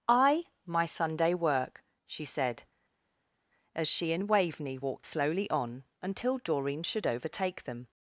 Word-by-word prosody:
"I 275 +8 +6 0.2
my 170 -1 +1
Sunday 165 +1 +2
work," 145 -7 0 0.2
she 155 - -6
said, 130 -4 -2 1.1
as 160 -1 +1
she 165 0 +2
and 195 +4 -2
Waveney 155 -10 +1
walked 135 0 -4
slowly 160 +7 +1
on 125 +2 -2 0.2
until 240 +8 -1
Doreen 145 - -1
should 215 +5 -1
overtake 160 +9 -1
them. 125 0 -8
165 Hz, 135 wpm, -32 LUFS, 140-190 Hz, 1.1 s, I